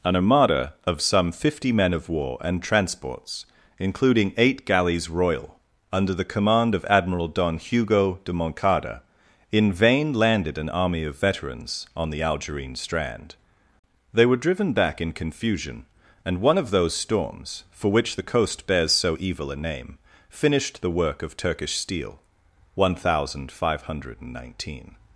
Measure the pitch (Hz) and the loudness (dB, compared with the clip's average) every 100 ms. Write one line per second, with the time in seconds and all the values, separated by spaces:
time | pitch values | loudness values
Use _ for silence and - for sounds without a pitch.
0 | 90 92 95 143 123 71 67 - - 80 | 2 2 4 4 4 2 -2 -6 -4 -2
1 | - 98 87 - 151 - 131 113 92 85 | 2 2 0 0 -2 0 0 2 2 0
2 | - 80 67 62 85 90 - 107 92 - | -2 -4 -4 -4 -4 -4 0 0 0 -6
3 | 67 62 - - - _ _ _ 95 90 | -10 -10 -14 -16 -16 _ _ _ -6 2
4 | 131 113 98 104 123 135 - 92 90 85 | 4 6 2 4 2 2 0 2 2 0
5 | 80 82 90 71 - _ _ _ _ 95 | -2 0 0 0 -6 _ _ _ _ -2
6 | 95 90 92 107 101 113 117 98 90 101 | 0 0 -2 0 2 4 2 0 4 4
7 | 90 90 85 87 87 80 - 120 107 104 | 4 -2 -2 0 0 -2 -2 -2 4 4
8 | 98 92 - 87 82 - 98 85 69 57 | 4 -2 -6 -4 -4 -2 0 0 -2 -14
9 | _ _ _ _ _ 107 107 87 113 135 | _ _ _ _ _ 2 2 4 4 4
10 | 151 120 113 110 78 76 78 90 92 85 | 0 2 2 2 0 -4 -4 -2 0 0
11 | 78 71 98 - 69 60 60 - - - | -4 -2 -2 -2 -8 -10 -10 -12 -10 -6
12 | 80 76 80 76 - 71 67 64 - 85 | -4 -2 -2 -2 -4 -8 -8 -12 -6 -4
13 | 67 57 - - _ _ _ _ _ _ | -4 -10 -18 -20 _ _ _ _ _ _
14 | _ 110 120 123 147 185 196 104 85 - | _ 4 6 6 2 0 0 2 0 0
15 | 82 - 82 - 113 92 73 57 - _ | -6 -4 -8 -4 -4 -2 -4 -12 -18 _
16 | _ _ - 90 120 180 123 95 85 - | _ _ -4 2 4 2 2 2 2 -2
17 | - 107 71 - - - - - 104 107 | -2 -2 -2 -10 -14 -16 -18 -4 2 2
18 | 117 - - 123 101 - - 92 80 - | 0 -8 -2 0 0 -2 0 0 2 0
19 | 90 80 95 80 71 69 82 69 62 - | 0 -2 -4 -4 -6 -6 -6 -8 -12 -20
20 | _ _ _ - 151 143 - - 92 85 | _ _ _ 0 2 2 -2 -6 -2 0
21 | 80 71 80 - 90 78 107 - - 90 | 0 -2 -10 -6 -4 -4 -6 -6 -6 -6
22 | 55 - _ _ _ _ _ - 95 85 | -8 -14 _ _ _ _ _ 2 2 4
23 | 90 78 73 71 67 - 82 76 - 76 | 2 2 0 -8 -12 -4 -2 -2 -6 -8
24 | 65 55 62 62 62 - - 69 - - | -10 -14 -14 -14 -14 -14 -12 -12 -16 -20
25 | _ | _